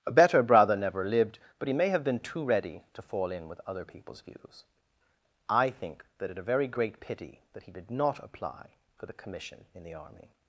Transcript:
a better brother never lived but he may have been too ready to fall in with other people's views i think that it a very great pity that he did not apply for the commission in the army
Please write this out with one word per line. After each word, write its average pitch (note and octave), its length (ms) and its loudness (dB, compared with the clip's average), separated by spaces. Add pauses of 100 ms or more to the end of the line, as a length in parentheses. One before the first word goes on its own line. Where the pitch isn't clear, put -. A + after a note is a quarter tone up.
a - 40 -4
better D#3 300 8
brother A2 340 8
never F#2+ 320 -4
lived A2 300 2 (220)
but B2 80 -6
he C3+ 60 -2
may E3+ 160 2
have F3+ 140 0
been B2+ 160 -2
too - 240 -8
ready G2 400 -2 (100)
to - 80 -14
fall F#2 300 -4
in E2+ 160 -10
with - 200 -12
other F#2+ 180 -8
people's - 360 -18
views - 440 -20 (800)
i B2+ 220 4
think E2 340 -10 (140)
that G2 140 -8
it F#2 80 -10
a F#2 40 -10
very C3 260 0
great A#2 320 -4
pity - 420 -12 (100)
that G#2+ 120 -16
he F#2+ 80 -20
did F2+ 180 -16
not C#3 340 -2
apply - 440 -12 (300)
for - 80 -12
the - 80 -16
commission - 600 -12
in F2+ 100 -16
the E2 100 -12
army D#2 360 -16 (180)